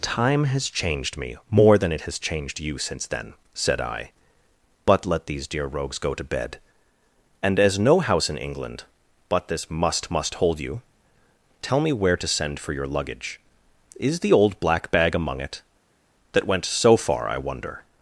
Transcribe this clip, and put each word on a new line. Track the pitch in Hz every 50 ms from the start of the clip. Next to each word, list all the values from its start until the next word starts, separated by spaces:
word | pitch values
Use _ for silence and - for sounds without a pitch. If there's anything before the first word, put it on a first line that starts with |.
'Time | - - - 113 117 131 143 147 151
has | 135 131 139 - -
changed | - - - 85 76 69 62 - -
me | - 65 62 58 - _ _
more | 104 107 107 107 104
than | 98 98 87
it | 80 73
has | - - 78
changed | - - - 85 78 71 67 - -
you | 78 76 73 67
since | - - 69 - -
then,' | - - 58 57 57 - _ _ _ _
said | - - - 65 64
I. | 60 62 57 57 57 - _ _ _ _ _ _ _ _ _ _ _ _ _ _ _
'But | - 98 95 -
let | 95 82 80 _
these | - 76 69 67
dear | - - 76 71
rogues | 69 67 71 69 69 - -
go | - 73 69
to | - 71
bed; | 67 65 65 58 - - - _ _ _ _ _ _ _ _ _ _ _ _ _ _ _ _
and | - 196 196 185
as | 202 202 190
no | 196 104 127 160 190
house | 147 113 98 82 - -
in | 76
England | 62 64 71 69 67 64 60 60 - - _ _ _ _ _ _ _ _
but | _ 92 90 -
this | - 82 80 - _
must | 80 80 85 82 - - - -
must | 87 78 76 - -
hold | - 92 85 82
you, | 76 71 64 - 120 _ _ _ _ _ _ _ _ _ _ _ _ _ _ _ _
tell | - - 127 143
me | 156 160
where | 143 107 98 90 87
to | - -
send | 82 - - 80 73 71
for | - - -
your | 76 67 69
luggage | 69 71 71 71 - 60 - - - - - _ _ _ _ _ _ _ _ _ _ - -
(is | - 135 165 175
the | - 208
old | 190 107 104 104 98 _
black | - 82 82 82 - -
bag | - 85 82 85 85
among | 92 82 69 67 65
it, | 67 - - - _ _ _ _ _ _ _ _ _ _ _ _ _ _ -
that | 98 -
went | 101 95 90 -
so | - - - - 117 117
far, | 110 - - 69 60 57
I | 52 58
wonder!) | 67 67 69 67 60 - 82 71 - - _ _ _